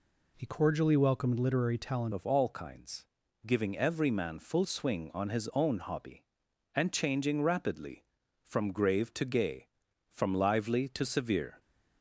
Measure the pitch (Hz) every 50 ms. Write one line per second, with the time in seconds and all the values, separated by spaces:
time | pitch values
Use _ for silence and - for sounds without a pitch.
0 | _ _ _ _ _ _ _ - 131 - - - 156 156 156 151 160 156 151 143
1 | 139 135 131 - - 123 123 117 123 131 127 127 123 117 117 117 - - 131 123
2 | 117 113 104 95 - - 135 139 131 - - - 87 71 65 64 - - - -
3 | - _ _ _ _ _ _ _ - 110 123 110 110 98 98 80 117 156 170 156
4 | 156 143 113 98 87 82 80 - - - - 170 190 - - - - 139 85 85
5 | 80 78 - 95 101 101 110 117 107 113 - 135 160 160 120 90 - - 90 -
6 | - 67 65 - _ _ _ _ _ _ _ _ _ _ _ 147 160 180 - -
7 | - 143 135 139 135 143 147 147 147 160 175 180 _ - - 69 71 69 64 -
8 | _ _ _ _ _ _ _ _ _ - - 117 104 101 87 - 104 95 95 98
9 | 113 - _ - 143 127 123 120 107 80 65 65 - _ _ _ _ _ _ _
10 | _ _ _ - 104 98 95 92 95 98 107 110 104 113 117 123 135 135 _ -
11 | 139 127 - 147 123 117 104 85 71 62 - - _ _ _ _ _ _ _ _